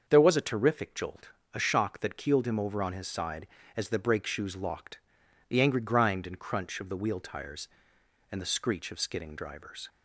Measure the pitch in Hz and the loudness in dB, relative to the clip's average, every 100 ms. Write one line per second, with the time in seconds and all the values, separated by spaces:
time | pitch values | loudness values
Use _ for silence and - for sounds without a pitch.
0 | _ 151 160 160 - 110 131 - - - | _ 8 8 6 0 2 2 2 -10 -6
1 | 85 - - _ _ 107 - 127 104 - | -6 -8 -20 _ _ -4 0 2 0 -2
2 | 104 - - 143 120 110 101 104 95 95 | -6 -4 2 2 2 -2 -2 -2 -4 -4
3 | 90 - 82 78 78 - - - 104 110 | -8 -6 -6 -8 -12 -20 -12 -8 -2 0
4 | 113 110 - - 98 92 95 78 - - | 2 2 2 -4 -4 -4 -6 -6 -12 -20
5 | _ _ _ _ _ 123 139 127 110 120 | _ _ _ _ _ 4 4 2 2 4
6 | 113 95 90 90 - 107 90 - 95 92 | 4 0 -6 -10 -6 -4 -4 -10 -6 -4
7 | 107 92 - 73 71 76 - _ _ _ | -2 -4 -6 -10 -10 -12 -16 _ _ _
8 | _ _ _ 98 90 - 123 90 - 87 | _ _ _ -8 -4 -2 -2 -2 -6 -8
9 | - 92 80 76 73 76 - - - _ | -6 -6 -8 -10 -10 -12 -16 -16 -16 _